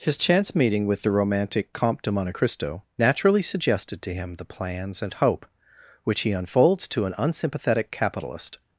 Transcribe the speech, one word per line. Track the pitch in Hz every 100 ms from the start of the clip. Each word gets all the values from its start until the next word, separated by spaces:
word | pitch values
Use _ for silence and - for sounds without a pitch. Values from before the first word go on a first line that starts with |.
His | - 139
chance | - 180 202
meeting | 175 120 104 101
with | 101
the | 107
romantic | 101 101 101 101 110 -
Comte | - 117 120
de | -
Monte | 101 92
Cristo | - 123 - 73 85 _ -
naturally | 117 139 196 202
suggested | 175 180 139 101 - 90
to | -
him | 90 90 87
the | 87
plans | - 92 90 95 98
and | 101
hope | - 135 90 - _ _ - - _ -
which | 107
he | 113
unfolds | 95 90 127 151 190 -
to | -
an | 95 92
unsympathetic | 135 - 147 - - 113 -
capitalist. | - 104 101 69 78 - - _